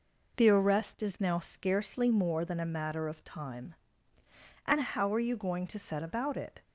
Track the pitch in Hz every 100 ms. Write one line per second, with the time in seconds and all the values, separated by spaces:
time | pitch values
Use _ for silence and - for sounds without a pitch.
0 | _ _ _ - 226 202 196 202 - -
1 | 208 - 190 175 - - 190 190 214 -
2 | 247 220 175 160 170 170 165 160 156 156
3 | 156 151 - 160 143 123 127 - _ _
4 | _ _ _ - - - - 294 247 -
5 | 202 220 240 233 185 180 185 208 - 151
6 | 165 226 285 202 123 - _